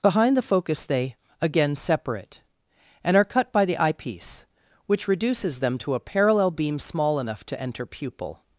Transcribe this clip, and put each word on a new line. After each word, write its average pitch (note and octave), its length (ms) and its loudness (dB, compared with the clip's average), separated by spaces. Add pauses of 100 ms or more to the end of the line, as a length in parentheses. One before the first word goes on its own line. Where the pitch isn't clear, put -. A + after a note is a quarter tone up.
Behind A3 340 4
the B3+ 60 2
focus F3+ 440 -2
they C3 320 -2 (260)
again D3 340 0
separate, - 680 -4 (600)
and F3+ 120 2
are G3+ 80 6
cut A#3+ 280 -2
by G3+ 140 4
the F3+ 120 -2
eyepiece, D#3 680 -4 (400)
which G#3 220 0
reduces G3 520 -2
them C3 200 0
to C#3 140 -2
a A#2+ 60 -2
parallel G3+ 500 2
beam D3+ 300 -2
small D3+ 400 0
enough A2+ 260 -6
to - 140 -6
enter B2 260 -6
pupil. - 560 -10 (160)